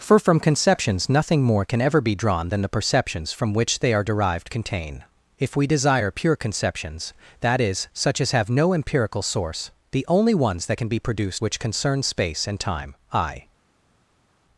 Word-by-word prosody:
For 215 - +7
from 180 -6 +4
conceptions 150 - +2
nothing 150 +2 +3
more 110 -5 +3
can 115 +5 -2
ever 150 +5 +4
be 110 -5 0
drawn 90 -5 -1
than 100 +1 -1
the 100 - -5
perceptions 80 0 0
from 110 -4 -3
which 115 +2 +1
they 130 -6 +2
are 105 -1 +2
derived 100 -5 -1
contain. 85 - -6 0.3
If 135 - -3
we 140 0 +2
desire 140 -7 +3
pure 160 - +1
conceptions, 85 - -5 0.3
that 120 +2 +2
is, 95 -5 -1
such - - 0
as - - +1
have - - +1
no 155 +9 +3
empirical 145 - -1
source, - - -3 0.2
the 135 0 -2
only 205 +7 +4
ones 105 - 0
that - - -3
can 120 - -4
be 115 0 -2
produced 110 -5 -4
which 105 -2 -2
concern 135 +5 -1
space 80 -7 -1
and 100 -1 -5
time, 70 -9 -5 0.2
i. - - -3
115 Hz, 180 wpm, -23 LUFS, 100-140 Hz, 0.3 s, For